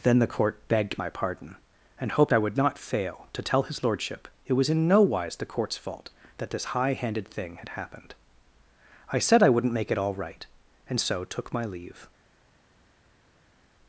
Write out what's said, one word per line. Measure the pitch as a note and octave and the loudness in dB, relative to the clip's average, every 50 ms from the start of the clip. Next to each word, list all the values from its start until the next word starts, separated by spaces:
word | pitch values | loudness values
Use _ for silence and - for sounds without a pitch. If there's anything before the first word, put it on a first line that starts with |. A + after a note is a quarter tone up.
| - | 4
Then | B2+ A#2+ B2 | 6 6 6
the | A#2 | 4
court | - - - A2 G#2 - - - | 2 2 0 0 0 0 -6 -2
begged | - A#2 A2 G#2+ G2 - | 0 0 0 0 -2 -4
my | - F2+ F2 | -6 -8 -8
pardon, | - - - F#2 F2+ - - - F#2+ - _ _ _ _ _ _ _ - | -4 -4 -4 -4 -4 -8 -12 -20 -20 -20 _ _ _ _ _ _ _ -8
and | C3+ G#2+ | -8 -2
hoped | - - D3+ - | 2 2 4 4
I | C3 | 4
would | A2+ G#2+ G#2+ G#2 | 2 2 2 0
not | C3 C#3 C#3+ - | 0 0 0 -2
fail | - - - - A2 F#2+ F2+ D#2+ - - - - | -4 -8 -4 -2 -2 -2 -4 -6 -10 -18 -10 -10
to | - | -8
tell | G#2 - - C3+ B2+ | -4 0 0 0 0
his | - D3 - - | 0 -6 -4 -2
lordship | A#2+ G#2+ F#2+ - - G2+ - _ - _ _ _ | -2 -2 -2 -4 -8 -8 -12 _ -20 _ _ _
it | - C3 | 0 2
was | B2+ C3+ C#3 | 2 2 2
in | D#3+ D#3+ D#3+ | 2 2 4
no | E3 F#3 G#3+ | 4 6 6
wise | G#3 D3 A2 F2+ F2 E2+ - | 6 6 4 -2 -2 -6 -6
the | - A2 | -8 -10
court's | - - - A2 - - | -4 -2 -4 -4 -4 -6
fault | - - G2 - - - - _ _ - - _ | -8 -8 -10 -10 -10 -14 -20 _ _ -20 -20 _
that | - B2 - | -10 -8 -6
this | - G#2 - | -6 -6 -6
high | - - B2+ B2+ C#3 C3+ | -4 -2 0 0 0 0
handed | - - A#2 G#2+ A2 F#2+ | -2 -4 -4 -4 -4 -6
thing | - - - F#2+ E2+ F2 | -6 -8 -8 -8 -8 -10
had | - - - | -14 -14 -12
happened. | - - F#2 - - - - - - _ _ _ _ _ _ _ _ _ _ _ _ _ _ - - - - - | -10 -10 -10 -10 -12 -20 -18 -20 -20 _ _ _ _ _ _ _ _ _ _ _ _ _ _ -20 -20 -20 -10 -4
I | - B2+ | -2 -2
said | - - A3 A#3 | 4 6 6 8
I | G#3+ D3 | 8 8
wouldn't | A#2+ A#2+ A2+ B2 A2+ | 6 4 2 0 -2
make | A2+ G#2+ - | -2 -2 -2
it | A2 | 0
all | G#2 G2 G2+ G2 | 0 0 -2 -2
right, | G2 F2+ E2 - - - - - - _ _ _ _ _ - | -4 -8 -8 -10 -16 -20 -20 -20 -20 _ _ _ _ _ -4
and | B2+ A2+ | -4 -4
so | - - G#2 F2+ F#2 | -2 -2 -2 -4 -4
took | - - - - - - | -6 -8 -8 -8 -4 -6
my | A#2+ A#2 | -4 -4
leave. | G#2+ F#2 F2 F2 F2 - - - - _ _ _ _ _ _ _ _ _ _ _ _ _ _ _ _ _ _ _ _ _ _ _ _ _ _ _ _ _ _ _ _ _ _ _ | -6 -8 -10 -12 -14 -16 -18 -20 -20 _ _ _ _ _ _ _ _ _ _ _ _ _ _ _ _ _ _ _ _ _ _ _ _ _ _ _ _ _ _ _ _ _ _ _